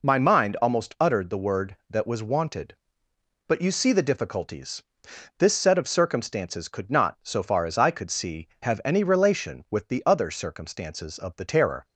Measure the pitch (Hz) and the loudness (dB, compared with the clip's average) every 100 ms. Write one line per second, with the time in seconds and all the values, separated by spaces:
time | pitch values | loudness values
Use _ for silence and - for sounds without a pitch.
0 | 139 135 139 196 104 101 120 120 - - | 4 4 6 4 2 0 2 0 -4 0
1 | 160 113 90 101 98 95 98 98 _ 110 | 2 2 -2 -2 0 0 -2 -10 _ -4
2 | - 117 110 143 160 - 71 - _ _ | -2 -6 -2 -2 -2 -6 -10 -16 _ _
3 | _ _ _ _ - 233 180 185 254 196 | _ _ _ _ -2 0 0 0 2 2
4 | 139 131 107 95 82 73 67 - _ _ | 2 -2 -2 -4 -6 -12 -12 -14 _ _
5 | - - - _ 196 - 190 185 143 - | -20 -20 -20 _ 2 4 4 4 2 0
6 | 170 127 - 107 90 85 82 - 95 143 | 2 0 -4 -8 -6 -10 -10 -12 0 2
7 | 95 - - 110 92 95 82 113 139 165 | 2 -2 -6 -4 0 0 0 2 2 2
8 | 90 - 92 80 - _ 123 110 135 185 | -8 -6 -6 -8 -14 _ -4 -2 0 0
9 | 185 185 202 196 - 64 - 104 - 165 | 2 4 4 2 -6 -12 -4 -4 -2 0
10 | - 185 87 - 87 - 80 - 82 - | 2 2 2 -4 -8 -8 -14 -10 -10 -10
11 | 80 - 92 - 92 156 110 64 _ | -12 -10 -12 -10 0 2 2 -2 _